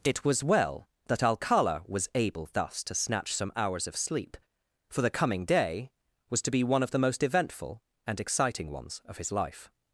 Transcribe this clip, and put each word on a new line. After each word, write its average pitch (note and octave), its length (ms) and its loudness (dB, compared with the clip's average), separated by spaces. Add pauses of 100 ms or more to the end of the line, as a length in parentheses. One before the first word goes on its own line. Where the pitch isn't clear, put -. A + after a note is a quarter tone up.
It - 220 0
was C#3+ 180 2
well A2+ 440 2 (200)
that A#2 140 0
Alcala A2+ 640 2
was F#2+ 280 -2
able G2 400 0
thus - 300 -4
to - 100 -8
snatch - 400 -2
some F#2+ 200 -4
hours F#2+ 320 -2
of E2+ 120 -8
sleep, - 400 -4 (500)
for - 140 -2
the A#2+ 80 4
coming G2+ 340 0
day A2 460 0 (400)
was A#2 120 0
to - 80 -2
be B2 140 4
one C3 180 4
of B2+ 100 0
the C3+ 60 0
most C3 240 2
eventful D3 600 0 (240)
and G#2 120 -4
exciting A2+ 520 -2
ones C2+ 340 -10
of - 140 -14
his - 120 -6
life. G2 400 -4 (240)